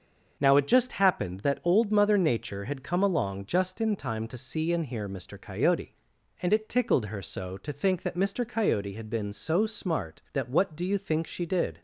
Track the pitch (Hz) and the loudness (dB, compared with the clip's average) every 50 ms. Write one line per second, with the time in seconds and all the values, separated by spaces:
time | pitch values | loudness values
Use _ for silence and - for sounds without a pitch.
0 | _ _ _ _ _ _ _ _ 143 139 139 143 139 - 233 254 240 - - - | _ _ _ _ _ _ _ _ 4 6 6 6 6 6 4 4 4 2 0 4
1 | 196 190 190 - 101 90 90 95 - 143 139 - - 175 175 214 233 196 208 202 | 4 4 4 2 -4 -4 -4 0 0 0 0 2 2 4 4 4 4 4 4 4
2 | 208 202 208 202 180 151 120 113 - - 101 98 98 113 143 131 - - 175 180 | 4 4 4 4 4 4 2 0 -2 -6 -6 -6 -4 -4 -4 -6 -4 -2 0 0
3 | 196 196 185 143 107 98 98 98 98 - - 180 185 - - - 226 220 208 - | 2 2 2 0 0 0 -2 -6 -6 0 0 0 0 0 -4 -2 -2 -2 -2 -2
4 | - 131 113 110 113 110 - 120 - - - 156 160 165 170 170 160 117 123 110 | -2 -4 -2 -2 -4 -6 -6 -10 -10 -6 -4 -2 0 0 0 -2 -2 -2 -4 -4
5 | 104 98 98 95 - - 104 95 - - 98 98 131 170 180 123 85 - _ _ | -4 -4 -4 -6 -8 -10 -12 -14 -10 -8 -2 0 2 2 2 0 -4 -10 _ _
6 | _ _ _ _ _ _ _ _ - 180 202 220 220 _ - 247 247 247 175 131 | _ _ _ _ _ _ _ _ 0 0 0 0 0 _ -2 -2 2 4 2 2
7 | 107 95 107 101 95 - - 113 92 92 92 98 - - - - - 196 185 175 | 2 -2 -6 -6 -6 -6 -6 -6 -6 -6 -8 -6 -8 -8 -6 -2 0 0 0 0
8 | - 180 - 175 190 196 - - 240 - - 226 220 170 120 104 95 101 98 110 | -4 -4 0 0 -2 -2 0 -4 -6 -4 -2 0 2 2 2 0 0 -4 -6 -6
9 | 110 110 117 110 104 104 101 - - - 160 185 220 214 - - - 185 160 117 | -6 -4 -2 -2 -2 -4 -6 -6 -4 0 0 2 0 0 -2 -6 -4 -2 -2 -2
10 | 85 80 - - _ _ - 139 123 117 127 160 202 - 156 147 175 185 202 185 | -2 -6 -10 -18 _ _ -4 -4 -4 0 0 0 0 0 -4 -6 -2 -2 -2 -4
11 | - - 156 156 160 - - - 175 156 190 180 143 87 80 - | -2 -2 -2 -2 -2 -4 -6 -6 -4 -2 0 0 0 -2 -4 -8